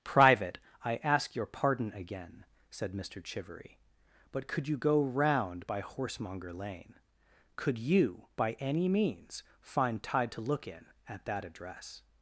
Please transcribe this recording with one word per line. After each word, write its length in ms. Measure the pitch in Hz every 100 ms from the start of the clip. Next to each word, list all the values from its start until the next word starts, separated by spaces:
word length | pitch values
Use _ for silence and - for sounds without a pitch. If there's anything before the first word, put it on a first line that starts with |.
'(Private) 540 | - 139 135 117 92 - - -
I 120 | 120 117
ask 380 | 151 147 -
your 100 | 123
pardon 480 | 104 - 139 123 110
again,' 520 | 101 90 95 87 - - _ _
said 240 | - 101
Mister 260 | 98 - 98
Chivery, 560 | 85 107 87 82 - - _ _ _ _ _
'but 160 | 135 135
could 200 | - 139
you 80 |
go 240 | 143 151 151
round 720 | 139 127 151 143 95 90 -
by 140 | 101
Horsemonger 720 | - - 127 - 101 92 87
Lane? 420 | 87 101 90 - - _ _ _ _ _ -
Could 200 | - 117
you 520 | 120 196 131 113 - -
by 160 | 110 113
any 280 | 135 156 180
means 540 | 196 196 87 - - - _
find 440 | - - 127 110
tide 280 | - 135 120
to 80 | -
look 260 | 113 147 -
in 180 | 82 - _ -
at 160 | 101
that 180 | - 101
address? 600 | 92 80 87 - - - _ _